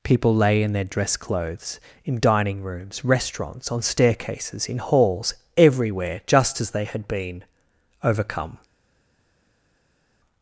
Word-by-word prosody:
People 120 -3 +3
lay 105 0 +4
in 105 -1 -2
their 100 -1 -1
dress 100 +1 -1
clothes, 85 -1 -6 0.3
in 125 -4 -3
dining 105 -3 +2
rooms, 95 +4 -9
restaurants, 130 0 -1
on 120 -1 -3
staircases, 120 -2 0
in - - -5
halls, - - +2 0.2
everywhere 120 - +4
just 135 -1 +4
as 115 -4 -4
they 105 0 -3
had 110 -1 -8
been 90 -1 -6 0.6
overcome. - - -2
105 Hz, 120 wpm, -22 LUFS, 95-120 Hz, 0.6 s, lay